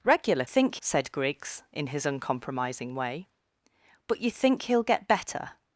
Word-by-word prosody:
"Regular 290 +9 +4
think," 265 -1 +3
said 140 -4 0
Griggs, 140 0 -3
in 150 -2 -4
his 145 +2 -4
uncompromising 130 -2 -3
way. 130 +8 -5 0.8
"But 455 - 0
you 240 - +1
think 265 +4 +3
he'll 235 0 +3
get - - +2
better?" - - +1
145 Hz, 145 wpm, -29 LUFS, -, 0.8 s, Regular